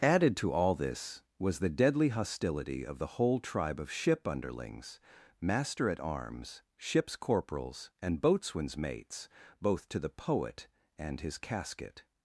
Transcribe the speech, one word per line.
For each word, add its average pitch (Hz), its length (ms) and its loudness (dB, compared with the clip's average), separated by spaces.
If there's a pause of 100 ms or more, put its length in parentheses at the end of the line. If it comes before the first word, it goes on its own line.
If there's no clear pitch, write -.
Added 151 340 6
to 85 140 2
all 90 220 4
this, 69 480 -4 (160)
was 92 200 0
the 90 100 2
deadly 139 400 4
hostility 73 800 -2
of 69 120 -8
the 78 200 -6
whole 123 200 4
tribe 78 400 -2
of 73 140 -8
ship - 340 0
underlings, 60 720 -6 (440)
master 117 480 2
at 85 100 -2
arms, 64 640 -6 (140)
ship's - 400 0
corporals, 71 760 -2 (100)
and 87 220 0
boatswain's 87 560 2
mates, 67 500 -6 (340)
both 98 260 0
to 101 120 -2
the 76 100 -4
poet - 580 -4 (300)
and 76 240 -6
his 80 160 -6
casket. - 680 -8 (220)